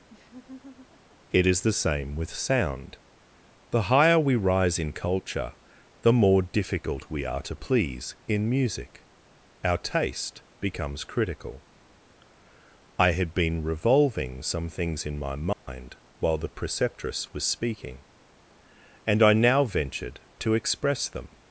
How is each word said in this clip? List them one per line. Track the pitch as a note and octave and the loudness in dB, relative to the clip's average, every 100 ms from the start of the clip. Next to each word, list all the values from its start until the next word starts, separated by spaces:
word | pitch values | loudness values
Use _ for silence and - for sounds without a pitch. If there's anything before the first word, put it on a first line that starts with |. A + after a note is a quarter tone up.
| _ A3 - B3+ - C4 C#4 - - - _ - - | _ -20 -20 -20 -18 -18 -18 -20 -20 -20 _ -20 0
It | F2+ F2+ | 4 4
is | F2+ | 2
the | A2+ | 0
same | - F2+ D2 C#2 D2 | 0 0 -2 -4 -6
with | E2 | -6
sound. | - - C3 E2+ C2+ C2 - _ _ _ _ - _ _ | -6 -2 0 0 -4 -12 -20 _ _ _ _ -20 _ _
The | A2+ | -2
higher | F#2+ C3 E3 E3 | 2 4 6 4
we | C#3+ B2 | 4 2
rise | F#2+ F#2+ F#2 E2+ | 4 4 2 2
in | D#2 | -4
culture, | - F2 F#2 - - A#1 - _ - _ _ | -2 0 -2 -2 -6 -6 -10 _ -20 _ _
the | A#2 | 4
more | B2 G2+ F#2+ | 6 6 6
difficult | F#2 G#2+ F#2+ E2+ - C#2 - | 4 -2 -2 -4 -4 -6 -6
we | D2+ | -6
are | C2 C2 | -4 -6
to | - - | -8 -10
please | - C3 D#2 B1+ - - - | 0 0 2 -4 -12 -14 -4
in | G#2 A2 | -2 0
music. | C3 B2+ - - - _ _ _ _ _ _ | 0 -2 -4 -12 -18 _ _ _ _ _ _
Our | F2+ F2 | 0 0
taste | - E3 F#2+ - - - _ _ | -2 -2 -2 -4 -10 -12 _ _
becomes | G2+ - D2 C#2+ - | -6 -4 -6 -6 -6
critical." | - - E2 C2 C2 _ _ _ _ _ _ _ _ _ - - - _ - | -2 -2 -4 -10 -14 _ _ _ _ _ _ _ _ _ -20 -20 -20 _ 2
I | F2+ | 2
had | E2+ F2 | 2 0
been | F2+ E2 E2 | 0 0 0
revolving | D#2 D#2+ A2+ C#3 C#3+ E2+ B1+ B1+ | -2 -2 2 4 4 0 -6 -6
some | - E2 E2 | -6 -4 -6
things | - E2+ D#2 D2+ | -4 -4 -2 -6
in | D2 | -6
my | C2+ C#2+ | -6 -4
mind | E2 G#2 - B1+ B1+ - _ _ | -4 -4 -8 -12 -14 -18 _ _
while | E2 D#2+ | 0 0
the | D#2 | -4
Preceptress | - - - B2 - C2+ - - | -6 -6 -2 -2 -2 -8 -6 -8
was | - | -6
speaking, | - - A#2+ A2 C2 B1+ - _ _ _ _ - _ - - - - | -6 -4 -4 -4 -10 -14 -20 _ _ _ _ -20 _ -20 -20 -8 0
and | G#2+ | 6
I | G#2+ | 6
now | G#2+ A#2+ C3+ | 8 6 4
ventured | B2+ F2 C#2 - B1 B1+ - - | 2 -2 -4 -6 -10 -12 -20 -6
to | A2 | 0
express | A2 - - C#3+ C#3 - | 0 0 -2 -2 -2 -6
them. | B1 B1+ - _ | -8 -12 -20 _